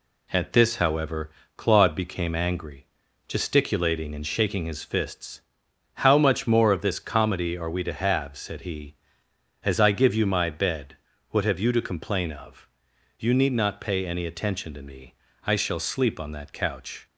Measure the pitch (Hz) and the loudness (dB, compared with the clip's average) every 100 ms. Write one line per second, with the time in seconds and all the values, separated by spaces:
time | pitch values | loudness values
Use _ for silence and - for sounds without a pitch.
0 | _ _ _ 92 82 120 113 - 85 80 | _ _ _ -4 2 4 4 4 0 0
1 | 76 78 76 _ _ - - 107 92 80 | -2 -4 -6 _ _ -4 4 6 6 2
2 | 87 - 85 82 87 90 78 69 _ _ | -6 -4 -2 0 0 -2 -6 -14 _ _
3 | _ _ _ - - 143 - 95 85 80 | _ _ _ -4 2 0 2 0 0 0
4 | 76 73 76 - 107 101 82 73 - 95 | -4 -6 -6 -2 0 0 -4 -8 -4 -4
5 | 76 - - - _ _ _ _ _ - | -4 -8 -16 -18 _ _ _ _ _ 0
6 | 135 147 143 127 - 113 110 92 101 - | 4 6 4 2 4 4 6 4 0 -2
7 | - 113 110 90 87 87 82 90 85 80 | -2 0 2 0 -2 -2 -4 -2 -4 -2
8 | 98 85 73 - - 80 90 76 76 _ | 0 0 -4 -12 -12 -10 -8 -8 -12 _
9 | _ _ _ _ _ _ 104 92 104 101 | _ _ _ _ _ _ -2 4 4 4
10 | 127 107 101 92 85 78 95 80 69 - | 2 4 2 2 0 0 -2 -2 -10 -20
11 | _ _ _ 107 101 90 113 120 - 85 | _ _ _ 0 0 0 2 0 -2 -8
12 | - 98 85 71 65 - _ _ _ _ | -2 -2 -2 -6 -14 -20 _ _ _ _
13 | _ _ 113 127 135 120 104 - - 95 | _ _ 0 2 2 2 0 -2 -2 -2
14 | 90 87 85 - 104 95 85 73 69 67 | -2 -4 -4 -2 -4 -2 -6 -10 -12 -14
15 | 65 _ _ _ - 107 - 85 - - | -18 _ _ _ -2 0 0 -4 -4 0
16 | 123 - 76 76 73 - 87 69 - - | 0 0 -8 -8 -10 -4 -4 -4 -14 -16
17 | - | -18